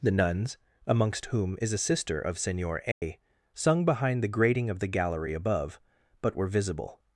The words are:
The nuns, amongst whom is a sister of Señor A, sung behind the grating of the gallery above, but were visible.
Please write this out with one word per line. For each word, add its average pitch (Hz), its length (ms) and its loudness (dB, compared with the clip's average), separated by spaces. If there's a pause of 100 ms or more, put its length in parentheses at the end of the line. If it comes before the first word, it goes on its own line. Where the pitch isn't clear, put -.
The 117 100 2
nuns, 95 460 0 (300)
amongst 117 400 2
whom 98 340 -2
is 110 120 -2
a 104 40 -2
sister - 420 -2
of 87 180 -4
Señor 90 500 -2
A, 82 320 -6 (340)
sung 165 320 2
behind 127 380 2
the 104 40 0
grating 113 420 2
of 92 100 -4
the 101 80 0
gallery 87 460 0
above, 80 460 -2 (420)
but 113 140 0
were 95 120 0
visible. 92 540 -2 (140)